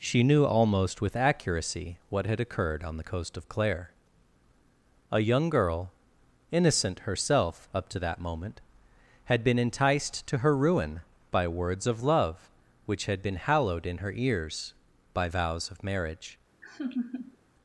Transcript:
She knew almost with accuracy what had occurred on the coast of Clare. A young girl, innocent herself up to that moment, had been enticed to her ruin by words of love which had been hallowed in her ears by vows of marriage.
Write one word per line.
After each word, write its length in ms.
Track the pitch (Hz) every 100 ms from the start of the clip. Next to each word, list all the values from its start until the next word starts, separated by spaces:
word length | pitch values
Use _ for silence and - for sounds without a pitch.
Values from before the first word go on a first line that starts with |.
She 200 | - 123
knew 220 | 127 147
almost 540 | 139 110 113 98 92 -
with 160 | 98
accuracy 840 | 120 135 147 - 82 - 87 85 87 _
what 160 | 101
had 140 | 98 110
occurred 440 | 117 - 87 76
on 140 | 80 78
the 60 |
coast 340 | - 90 85 -
of 140 | -
Clare. 420 | - 107 85 92 _ _ _ _ _ _ _ _ _ _ _ _
A 80 | 110
young 300 | 110 123 160
girl, 420 | 147 90 82 92 _ _ _ _ _ _
innocent 500 | 165 175 - 101 90
herself 680 | - 90 - 143 85 - -
up 140 | 98 -
to 100 | 95
that 220 | 85 -
moment, 400 | 87 82 95 - - - _ _ _ _
had 180 | - 120
been 160 | 117 120
enticed 680 | 120 - 139 143 - - -
to 100 | 131
her 180 | 151 139
ruin 440 | 147 175 78 82 - _ _
by 160 | 98 87
words 360 | 85 87 92
of 200 | 120 113
love 440 | 131 156 87 80 - _ _ _
which 220 | - 101 -
had 140 | 95
been 140 | 101
hallowed 520 | 92 - 151 110 85 87
in 120 | 87
her 140 | 101
ears 600 | 101 127 101 78 - - _ _ _ _
by 160 | 90 90
vows 440 | 92 82 82 -
of 120 | -
marriage. 560 | 98 98 82 78 - - _ _ - - 269 254 240 - - _ _ _